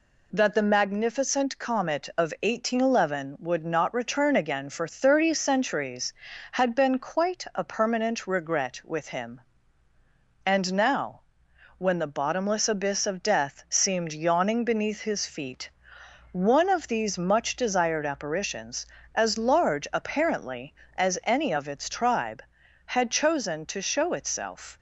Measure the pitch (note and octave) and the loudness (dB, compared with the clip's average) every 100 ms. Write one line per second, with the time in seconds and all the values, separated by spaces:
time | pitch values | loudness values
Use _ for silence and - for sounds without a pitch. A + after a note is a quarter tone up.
0 | _ _ _ F#3 G#3+ A3 G#3 G#3 G3+ G3+ | _ _ _ 2 4 4 4 4 4 0
1 | A3+ A3+ C4+ C#4 C#4 - - A3+ E3+ C#3+ | -2 0 -2 0 -2 -4 -2 -2 0 -2
2 | - - E3 - G3+ A#3+ - B3 C4 A#3+ | -2 -2 -2 0 -2 -2 -2 2 4 4
3 | D#3+ C#3+ C#3 D3 E3+ E3+ E3 E3 F3 A#3+ | 2 0 -6 -8 -2 -2 0 2 2 -2
4 | A#3 - D4 B3 D#3 C#3 C#3 - E3 - | -4 0 4 2 0 -4 -6 -6 -8 2
5 | C4 D4+ E4 D4+ - C4+ B3+ D#3+ C3+ B2 | 4 6 4 0 2 0 0 -4 -4 -6
6 | - - - - - - B3 A#3 C4 C4 | -8 -10 -20 -18 -8 0 0 4 4 2
7 | - - F4 F4+ - - F3+ - A3 A#3 | -2 0 0 -2 -8 -8 -6 0 0 2
8 | A3+ A3+ - F#3 D#3 D#3+ B2+ - - D#3 | -2 -4 -2 -4 0 -2 -2 -8 -6 -6
9 | - C#3 A#2 B2 _ _ _ _ _ _ | -6 -8 -8 -14 _ _ _ _ _ _
10 | _ _ _ _ - G3 F#3 G3 A3+ A#3+ | _ _ _ _ 0 2 2 2 2 2
11 | A2+ A2 _ _ _ _ - _ F#3 F3+ | -4 -10 _ _ _ _ -20 _ 0 0
12 | D3+ C#3+ C#3+ F3+ G3+ G#3+ - G3+ G3 G3+ | -2 0 0 0 0 0 0 0 0 0
13 | A3 F#3 G#3+ F3+ C#3 - - - G3 F#3 | -2 -2 2 2 2 -6 -4 0 0 0
14 | E3 D3+ E3 E3+ G3 A#3 A#3 A3 G#3+ G#3 | -4 -2 2 2 2 0 0 0 -2 -4
15 | G#3+ G3+ - - C3 B2+ - _ - - | -4 -4 -6 -8 -10 -10 -16 _ -20 -20
16 | - - - F3+ F#3+ C#4 F#4 F4+ - A3+ | -20 -20 -10 0 4 4 4 0 0 -2
17 | G#3+ F#3 F3 A3 - - A#3+ F#3+ E3+ D#3+ | -2 -2 2 2 0 -2 0 2 2 0
18 | D3 C#3 D3 E3+ G3+ A2+ A2+ - - - | -2 -6 -4 -2 -2 -8 -10 -12 -12 -20
19 | - - A3 G#3+ A#3 D#4 C#4 D3 - E3 | -4 0 2 2 4 4 4 0 -2 -6
20 | - C#4 E4 F#3 A2 B2 C3+ _ - - | -4 0 0 0 -6 -10 -12 _ -14 -2
21 | F#3 F3+ - B3+ D4+ D3 C#3+ C#3+ - - | 0 0 0 0 2 -2 -4 -8 -8 0
22 | A#3+ A3 A#2 A2 - _ _ _ - B3 | 2 2 -2 -8 -18 _ _ _ -4 -2
23 | A#3 - D4+ D#4+ G3+ D#3 D#3 G3+ - - | 0 2 2 2 -2 -6 -6 -6 -4 0
24 | E4 D3+ - - G2+ F2+ - - | 0 -2 -4 -6 -6 -10 -18 -18